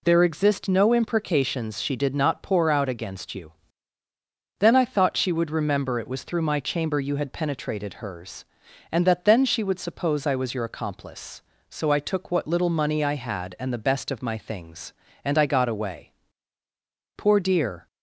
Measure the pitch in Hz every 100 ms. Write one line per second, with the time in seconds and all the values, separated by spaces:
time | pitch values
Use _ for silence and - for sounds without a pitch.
0 | - 170 175 151 208 202 - 185 214 240
1 | 226 220 - 156 135 131 110 110 - 123
2 | 139 139 143 - - 185 160 147 135 117
3 | 104 95 - 98 78 _ _ _ _ _
4 | _ _ _ _ _ _ 214 254 247 -
5 | 185 - 190 165 160 156 151 143 131 120
6 | 104 131 - 175 160 147 - 175 160 143
7 | 139 143 139 - 151 135 - 107 101 -
8 | 107 85 90 - - _ _ - - 170
9 | 180 175 - 233 269 - 196 185 - -
10 | 170 151 143 131 131 127 113 - 110 92
11 | 87 78 - - _ _ _ - 151 147
12 | 151 185 - 175 - 175 175 165 151 156
13 | 143 143 123 98 90 - 127 120 131 135
14 | - 127 123 110 - 101 82 82 - _
15 | _ _ 139 147 147 135 120 107 104 78
16 | - _ _ _ _ _ _ _ _ _
17 | _ - 208 208 180 185 117 87 _ _